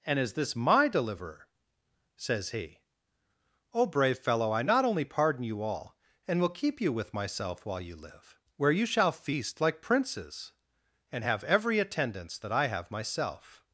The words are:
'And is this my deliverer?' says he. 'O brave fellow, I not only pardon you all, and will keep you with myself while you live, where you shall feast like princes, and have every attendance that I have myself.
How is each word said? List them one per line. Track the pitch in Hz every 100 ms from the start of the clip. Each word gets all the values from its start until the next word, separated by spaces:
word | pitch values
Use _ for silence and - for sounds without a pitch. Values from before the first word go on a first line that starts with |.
'And | - 139
is | 123
this | - 143
my | 117 127 233 294
deliverer?' | 190 113 95 87 76 - _ _ _ _ _ _
says | _ - 113 92
he. | 113 80 87 _ _ _ _ _ _ _ _ _
'O | 233
brave | 240 143 135 127
fellow, | - 117 110
I | 110
not | 139 240
only | 262 190
pardon | 143 - 156 131
you | 117 107
all, | 107 90 - _ _ _ -
and | 175
will | 180
keep | 180 294 294
you | 190
with | 113 107
myself | 104 101 - 98 90
while | 107 92
you | 87
live, | 82 78 - - - _ -
where | 143
you | 170 226
shall | - 185
feast | - - 143 110 -
like | 160 156
princes, | - 254 254 - 78 - - _ _ _ _ _ _
and | 127
have | 113 107
every | 127 196 226 214
attendance | 196 - 131 98 85 -
that | 104
I | 117 139
have | 95 87
myself. | 107 - - 123 76 - - _